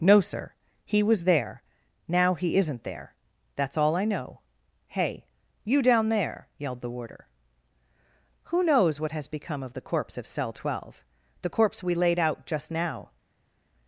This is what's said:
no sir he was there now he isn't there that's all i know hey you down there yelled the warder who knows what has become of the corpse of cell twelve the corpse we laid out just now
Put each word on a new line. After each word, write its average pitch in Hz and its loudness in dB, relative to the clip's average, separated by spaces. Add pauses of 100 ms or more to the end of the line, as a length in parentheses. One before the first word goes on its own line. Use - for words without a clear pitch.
no 202 8
sir 139 -4 (300)
he 208 2
was 202 2
there 123 2 (460)
now 180 2
he 165 0
isn't 156 0
there 87 -10 (420)
that's 139 -4
all 151 2
i 185 -2
know 156 -4 (480)
hey 139 -4 (360)
you 254 0
down 226 2
there 202 -2 (100)
yelled 127 -6
the 123 -6
warder 120 -10 (1160)
who 359 2
knows 208 4
what 156 -4
has 156 -6
become 147 -6
of 127 -10
the - -10
corpse - -2
of 120 -6
cell 120 -4
twelve - -6 (400)
the 170 -4
corpse - 2
we 180 0
laid 175 2
out 165 -2
just - -4
now 160 -6 (760)